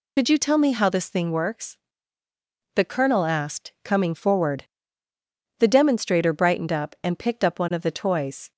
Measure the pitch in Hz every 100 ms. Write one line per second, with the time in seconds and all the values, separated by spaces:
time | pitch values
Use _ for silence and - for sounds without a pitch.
0 | _ - 247 302 - 302 294 226 202 185
1 | - 185 170 160 175 233 - - _ _
2 | _ _ _ _ _ _ _ - 190 -
3 | 269 226 160 160 147 - - _ - 196
4 | 180 160 202 196 156 139 - _ _ _
5 | _ _ _ _ _ _ 226 262 294 233
6 | - 175 165 156 175 175 160 156 147 -
7 | 180 175 240 233 185 - 175 170 170 -
8 | 202 175 139 - -